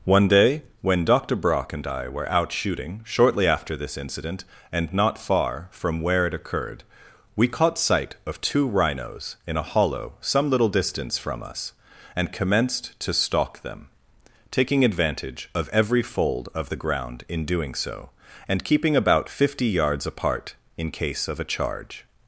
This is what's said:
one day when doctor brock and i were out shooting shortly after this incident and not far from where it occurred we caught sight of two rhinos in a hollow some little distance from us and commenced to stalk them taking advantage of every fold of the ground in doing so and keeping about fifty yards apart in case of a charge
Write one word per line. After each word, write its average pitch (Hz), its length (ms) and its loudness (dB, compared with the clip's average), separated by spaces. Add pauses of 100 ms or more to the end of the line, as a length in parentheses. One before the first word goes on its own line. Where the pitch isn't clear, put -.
one 98 220 8
day 107 360 6 (180)
when 92 240 2
doctor 123 300 2
brock 82 380 0
and 76 120 -8
i 65 220 -4
were 71 200 -6
out 87 240 0
shooting 92 520 -4
shortly 117 420 4
after 78 320 0
this 71 220 -8
incident 76 460 -8 (260)
and 82 200 -2
not 101 280 0
far 78 520 -2
from 82 300 -4
where 90 240 2
it 85 100 -2
occurred 64 500 -8 (500)
we 120 140 4
caught 165 280 0
sight 73 380 0 (100)
of - 160 -8
two 143 280 0
rhinos 69 680 -2 (100)
in 80 120 -4
a 78 60 0
hollow 67 580 0
some 143 300 0
little 120 180 4
distance 85 500 -2
from 60 240 -6
us - 300 -12 (420)
and 90 160 0
commenced 104 680 0
to 85 120 -4
stalk - 500 -2
them 52 260 -12 (640)
taking 131 320 4
advantage 78 680 -2
of 80 200 -4
every 110 300 4
fold 67 520 -2
of 80 140 -4
the 76 80 -4
ground 64 520 -4
in 82 160 -2
doing 78 300 -2
so 52 360 -8 (360)
and 95 160 0
keeping 151 320 2
about 92 340 4
fifty 135 380 0
yards 76 400 0
apart - 480 -4 (220)
in 80 160 -4
case 73 340 -4
of 78 140 -6
a 78 40 -4
charge 53 600 -6 (220)